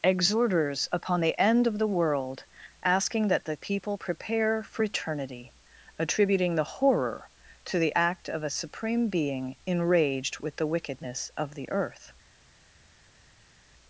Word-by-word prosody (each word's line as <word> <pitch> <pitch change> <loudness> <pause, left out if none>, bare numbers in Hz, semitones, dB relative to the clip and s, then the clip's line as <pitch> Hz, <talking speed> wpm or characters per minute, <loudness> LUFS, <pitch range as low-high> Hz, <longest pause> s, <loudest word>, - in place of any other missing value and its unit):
Exhorters 185 - +3
upon 175 0 0
the 165 0 +2
end 235 +3 +5
of 215 -3 -1
the 220 - +2
world, 150 -9 0 0.4
asking 195 +4 +2
that 185 - +2
the 155 - -3
people 200 +2 -4
prepare 220 +5 -1
for 220 - -3
eternity, 140 - -3 0.5
attributing 180 +1 +3
the 155 -2 -2
Horror 275 0 +2 0.3
to 180 - -1
the 160 -2 +2
act 170 +1 +2
of 160 - -4
a 150 - -3
Supreme 225 +10 -1
Being 135 -7 -2
enraged 170 -7 +2
with 155 -1 -7
the 160 - 0
wickedness 135 -6 -4
of 150 -1 -5
the 135 -3 -9
Earth. - - -4
170 Hz, 135 wpm, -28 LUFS, 150-205 Hz, 0.5 s, end